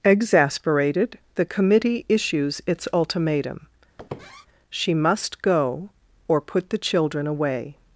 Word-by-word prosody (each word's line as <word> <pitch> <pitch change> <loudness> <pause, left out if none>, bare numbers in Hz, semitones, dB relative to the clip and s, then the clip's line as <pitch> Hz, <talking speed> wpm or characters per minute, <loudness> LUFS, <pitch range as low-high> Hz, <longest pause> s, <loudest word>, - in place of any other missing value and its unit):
Exasperated, 180 - +3 0.2
the 180 - +1
committee 220 +6 +2
issues 155 -10 0
its 170 -1 -3
ultimatum: 160 -5 -2 1.0
she 175 - -1
must 165 +7 0
go, 165 - 0 0.4
or 155 -3 +2
put 185 +3 -4
the 220 - -2
children 155 -7 -1
away. 145 -3 -4
165 Hz, 105 wpm, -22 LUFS, 145-195 Hz, 1.0 s, Exasperated